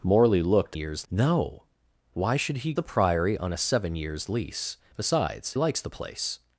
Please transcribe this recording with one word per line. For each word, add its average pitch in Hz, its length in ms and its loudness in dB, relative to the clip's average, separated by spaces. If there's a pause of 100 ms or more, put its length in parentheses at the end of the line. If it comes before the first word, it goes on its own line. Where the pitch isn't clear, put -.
Morley 104 380 6
looked 92 340 2
years. 78 360 -6
"No. 123 540 0 (500)
Why 107 220 0
should 143 240 -4
he 151 160 -4
the 170 80 -2
Priory 90 560 2
on 90 140 -4
a 85 40 -4
seven 92 380 0
years' 78 340 -6
lease. - 480 -6 (180)
Besides, - 600 -2
likes 151 260 0
the - 100 -8
place." - 480 -8 (180)